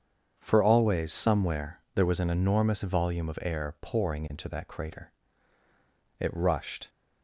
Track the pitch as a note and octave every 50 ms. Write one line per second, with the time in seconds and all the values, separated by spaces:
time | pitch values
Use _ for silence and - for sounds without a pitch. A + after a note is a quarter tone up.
0 | _ _ _ _ _ _ _ _ - - - A2 G2 G#2 A#2 A#2 A#2 G#2+ F#2+ E2+
1 | D#2+ D#2 - - - A#2 G#2+ G#2 F#2+ F2 D#2+ D2 D2 D2+ - _ _ _ _ G2+
2 | F#2 F2 F2 F2 F2 F2 E2+ F2 F#2 G2 G2+ G#2+ G#2+ A2 G#2+ - - F2+ F#2+ F2
3 | E2+ F2 F2 E2+ E2 D#2+ D#2 - - F2 E2 D#2 D2+ D2 - _ - - - A2+
4 | G2+ E2+ D2+ D2+ D#2 D2+ D2 - - - D2+ D#2 D#2+ - - - D#2+ D#2 - -
5 | - - _ _ _ _ _ _ _ _ _ _ _ _ _ _ _ _ _ _
6 | _ _ _ _ F#2+ F2 - E2+ F2 F2+ D#2+ D2 - - - - - - _ _
7 | _ _ _ _